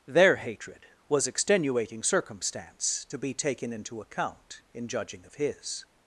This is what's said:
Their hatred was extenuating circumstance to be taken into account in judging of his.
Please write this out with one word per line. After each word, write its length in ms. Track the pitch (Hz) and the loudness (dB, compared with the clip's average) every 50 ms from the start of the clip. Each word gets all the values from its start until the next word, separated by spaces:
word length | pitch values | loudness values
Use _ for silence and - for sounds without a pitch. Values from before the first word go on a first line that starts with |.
| _ | _
Their 300 | - 127 160 185 185 139 | 4 6 8 8 8 6
hatred 500 | 107 - 123 104 - - - - - - - - _ _ | 4 0 -8 -8 -8 -12 -14 -14 -18 -20 -20 -20 _ _
was 200 | _ 147 139 127 | _ 2 2 2
extenuating 720 | 131 - - - - 202 196 151 139 127 120 110 98 113 113 | 0 0 -2 4 4 4 4 4 2 2 2 0 -2 -6 -4
circumstance 1040 | 110 - - 180 - - 110 95 - - - 107 87 82 - - - - - - - _ | 0 2 2 2 0 -2 -10 -6 -6 -6 -6 -6 -12 -14 -10 -4 -2 -2 -2 -4 -6 _
to 80 | - | -8
be 160 | 127 143 139 120 | -4 -4 -4 -4
taken 400 | - - 147 127 - 135 120 117 | -2 -2 -2 -2 -2 -4 -6 -6
into 280 | 110 104 - 120 110 | -8 -8 -10 -10 -12
account 600 | 98 _ - - 165 110 - - _ _ - - _ _ _ | -12 _ -4 -4 -4 -4 -4 -10 _ _ -20 -20 _ _ _
in 140 | 120 120 | -10 -8
judging 380 | 113 127 113 101 - - 92 - | -4 -4 -4 -4 -6 -10 -16 -18
of 100 | - - | -20 -4
his. 500 | - 147 135 101 - - - - - - _ _ _ _ | -2 -2 -2 -2 -6 -10 -10 -10 -10 -12 _ _ _ _